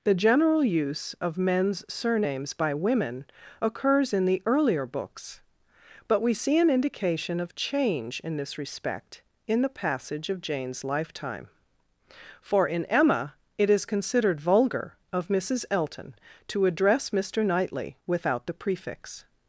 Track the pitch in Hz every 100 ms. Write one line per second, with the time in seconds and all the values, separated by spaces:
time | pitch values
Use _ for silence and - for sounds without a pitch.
0 | - 185 214 262 320 311 262 165 143 151
1 | - - 175 165 185 185 196 190 - -
2 | 233 226 156 135 139 - 156 147 196 254
3 | 131 127 - - - - 220 - 269 277
4 | 262 196 185 185 - 277 294 156 127 135
5 | 98 - - - _ _ _ _ - -
6 | - 220 233 226 - 311 339 254 269 -
7 | 190 165 - 175 175 - - 277 254 151
8 | 113 - 160 151 139 - 139 - 143 95
9 | _ - _ _ - 226 262 - 175 131
10 | - 151 156 190 160 143 127 127 135 143
11 | 160 - 135 95 - _ _ _ _ _
12 | _ - - - - 202 165 170 160 240
13 | 311 131 143 _ _ - 202 208 - 208
14 | - 247 214 156 156 202 254 127 165 _
15 | _ 185 170 196 - 254 - 196 156 -
16 | - - - - - 202 185 170 196 262
17 | - 196 190 - 214 175 185 135 85 -
18 | - 175 160 123 - 165 - 185 - -
19 | - - _ _